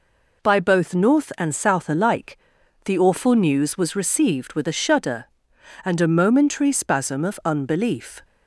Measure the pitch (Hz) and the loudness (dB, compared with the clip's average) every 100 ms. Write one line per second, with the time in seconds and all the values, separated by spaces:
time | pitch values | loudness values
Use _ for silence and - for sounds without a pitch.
0 | _ _ _ _ 214 202 180 190 165 180 | _ _ _ _ 2 2 4 2 2 0
1 | 208 302 - - 165 143 214 185 - 156 | 2 2 0 -6 -6 -2 0 0 -2 0
2 | 226 190 - - _ _ _ _ - 190 | 0 0 -6 -20 _ _ _ _ -4 2
3 | 185 185 254 240 170 139 147 - 170 202 | 2 2 2 2 2 0 -2 -2 -4 -4
4 | 185 - 285 139 - 151 147 147 - 302 | -4 0 0 -2 -6 -6 -6 -4 0 0
5 | 143 117 - _ _ _ - - 185 170 | 0 -6 -10 _ _ _ -20 -10 -4 0
6 | 170 165 190 254 294 - 285 262 - 139 | 2 4 4 4 2 0 -2 -2 -2 -2
7 | - 139 175 - 165 151 135 160 233 127 | -2 -4 -6 -4 -4 -4 -2 -2 -2 -4
8 | - - _ _ | -10 -20 _ _